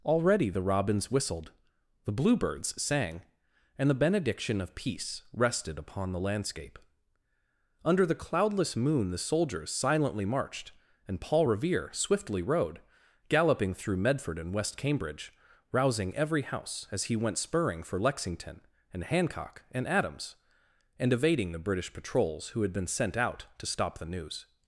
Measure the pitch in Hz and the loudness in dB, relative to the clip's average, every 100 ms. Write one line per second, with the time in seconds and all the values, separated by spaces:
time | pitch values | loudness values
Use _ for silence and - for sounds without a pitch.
0 | - 165 170 202 113 90 92 95 101 104 | 4 4 6 6 4 2 2 4 4 2
1 | - 135 - 82 78 _ _ _ _ _ | 2 0 0 -4 -8 _ _ _ _ _
2 | - 104 180 247 85 73 - - - 147 | -4 2 4 4 2 -2 -6 -4 0 0
3 | 92 85 - _ _ _ _ - 139 131 | 0 -4 -14 _ _ _ _ 0 2 4
4 | 151 202 127 - - 104 90 - - 90 | 4 4 0 -2 -2 -2 -2 -6 -6 -6
5 | - - - 104 120 - - 76 76 98 | -8 -10 -12 0 2 2 -6 -10 -10 -6
6 | 92 90 98 104 101 - 73 - _ _ | -4 -2 0 -2 -4 -8 -14 -18 _ _
7 | _ _ _ _ _ _ _ _ 156 185 | _ _ _ _ _ _ _ _ 2 4
8 | 180 160 - 165 214 202 165 113 131 151 | 4 2 0 2 2 2 0 2 2 2
9 | 95 87 - 156 160 - - - 131 156 | 2 -2 0 2 2 -2 -6 -2 2 2
10 | 143 104 98 131 - - - - _ _ | 2 0 -2 -2 -4 -8 -14 -20 _ _
11 | - 92 - 156 151 104 160 143 71 - | -8 -8 0 4 4 2 2 0 -2 -6
12 | - 202 - 98 87 165 85 80 _ _ | 0 0 0 -2 0 0 0 -4 _ _
13 | _ _ _ 151 165 131 95 90 - 92 | _ _ _ 4 4 4 2 0 -2 2
14 | 107 143 - 82 82 101 101 - 139 147 | 2 0 -2 -6 -4 -4 -4 -4 -2 0
15 | 78 76 - _ _ - _ 123 135 113 | -2 -8 -16 _ _ -20 _ 2 2 2
16 | 92 - 151 160 131 - - - - 95 | -2 -2 0 0 -2 -8 -8 -12 -8 -8
17 | - 113 113 85 - 165 156 82 82 92 | -2 0 0 -2 -2 0 0 -4 -6 0
18 | 123 143 98 82 - - _ _ _ 90 | 0 0 -6 -6 -10 -16 _ _ _ -10
19 | 85 170 175 - 73 - _ 127 131 190 | -2 0 0 -4 -10 -14 _ -6 0 0
20 | 101 69 - - _ _ _ _ _ _ | -2 -8 -14 -16 _ _ _ _ _ _
21 | 123 123 156 160 90 82 85 92 - - | 2 4 4 2 0 -4 -2 -2 -2 -12
22 | - 131 90 76 - 117 101 95 90 - | -2 0 0 -2 -6 -2 0 0 -4 -2
23 | 120 113 120 - - - - - 90 - | -2 0 -2 -4 -16 -12 -8 -2 -2 -4
24 | 82 90 76 - - _ | -8 -8 -8 -12 -16 _